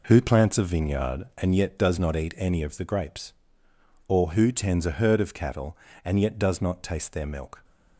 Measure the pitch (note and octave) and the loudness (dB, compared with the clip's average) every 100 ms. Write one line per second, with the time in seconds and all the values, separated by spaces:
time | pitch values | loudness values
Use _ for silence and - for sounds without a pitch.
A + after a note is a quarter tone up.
0 | - A2+ - A2+ G#2+ - F2+ F2 D#2 C#2+ | 8 6 8 4 4 2 -2 -2 -2 -2
1 | C2 C2+ - - F#2 F#2 G2 - F#2 E2+ | -4 -6 -10 -4 0 2 0 0 0 2
2 | E2+ D#2+ D#2+ - F#2 E2+ D2+ - F2+ G2+ | 0 -2 -4 -4 -2 -2 -4 -8 -6 -4
3 | D2+ - - _ _ _ _ _ _ _ | -6 -12 -18 _ _ _ _ _ _ _
4 | - F#2 E2+ F2+ A2+ B2 G2 F2 E2+ D#2 | 0 0 2 2 2 2 -2 0 -2 0
5 | A2 G#2+ G2 - D2 C#2 D2 - - - | 2 2 0 -4 -8 -8 -12 -14 -20 -12
6 | F#2 G2 G#2 G#2+ G2 F2 F#2 E2+ - E2 | -2 0 0 0 -2 0 -4 -4 -6 -8
7 | - E2+ D2 C#2+ - - _ _ _ | -6 -8 -8 -8 -12 -18 _ _ _